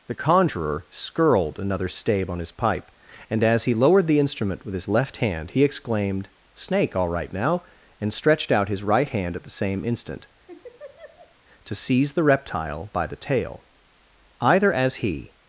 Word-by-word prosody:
The 120 - -6
conjurer 140 - +1
skirled 75 +5 +1
another 95 -2 -3
stave 95 +1 -1
on 90 -1 -5
his 85 0 -7
pipe, 85 - -2 0.4
and 110 +1 0
as 115 0 +4
he 125 - +2
lowered 165 - +5
the 150 -2 +4
instrument 140 - -2
with 100 - -8
his 95 -1 -4
left 115 +7 0
hand, 90 -8 -3
he 135 - +4
exclaimed, 100 -8 -1 0.2
"Snake - - -1
all 90 -2 0
right 85 0 -4
now," 165 - 0 0.4
and 105 0 -3
stretched 155 +5 +2
out 100 0 +3
his 100 0 -4
right 110 +8 +2
hand 90 -7 -4
at - - -9
the - - -17
same 95 -2 -3
instant, 120 0 -5 1.4
to - - -8
seize 135 +2 +1
the 170 - +1
reptile 100 - 0
by 85 -2 -1
the - - -11
tail. - - -3 0.8
Either 195 +3 +5
as 130 0 +1
he 70 - -5
105 Hz, 170 wpm, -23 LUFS, 95-140 Hz, 1.4 s, lowered